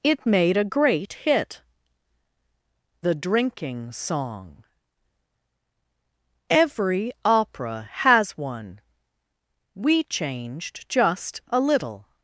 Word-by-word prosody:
It 295 -2 +2
made 190 -4 +4
a 205 - +4
great 245 -2 +1
hit. 295 -2 -1 1.4
The 175 -1 0
drinking 160 - -3
song 115 - -7 1.9
every 225 - +2
opera 125 - 0
has 230 - +4
one 115 - -10 1.0
we 310 +10 +2
changed 135 - -7
just 200 -8 +1
a 250 0 +1
little. 250 - -1
185 Hz, 85 wpm, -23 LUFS, -, 1.9 s, made